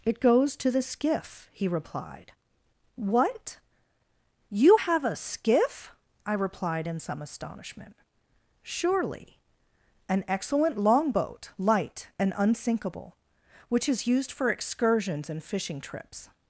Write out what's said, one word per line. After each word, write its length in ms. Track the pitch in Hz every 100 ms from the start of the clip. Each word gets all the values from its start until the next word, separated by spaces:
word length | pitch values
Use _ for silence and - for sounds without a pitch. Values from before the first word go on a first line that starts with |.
"It 160 | - 226
goes 360 | 247 240 277 -
to 140 | 262
the 100 | 262
skiff," 680 | 254 - 294 311 - - -
he 140 | - 190
replied. 680 | 170 - 135 - 69 - _ _ _ _ _ _
"What! 640 | - 202 233 339 539 - - _ _ _ _ _ _ _ _ _
You 300 | 202 294 427
have 280 | - 330
a 120 | 269 226
skiff?" 760 | - - 220 254 523 - - _ _ _
I 100 | -
replied 520 | 208 190 - 175 165 165
in 140 | 165
some 240 | - 151
astonishment. 760 | 147 - 151 - 180 - - - _ _ _ _ _ _
"Surely. 760 | - - 349 381 214 - - _ _ _ _ _ _ _ -
An 160 | 196 -
excellent 500 | 190 - 285 320 214
longboat, 720 | 208 247 320 196 - - - -
light 500 | 190 214 131 - - -
and 160 | 196 -
unsinkable, 800 | 202 233 - 226 190 - - _ _ _ _ - _
which 200 | 240 -
is 180 | 233 233
used 240 | 254 269
for 180 | - 254
excursions 800 | - - - 226 226 190 151 151
and 120 | 156
fishing 380 | - 196 - 131
trips." 500 | - - - - - _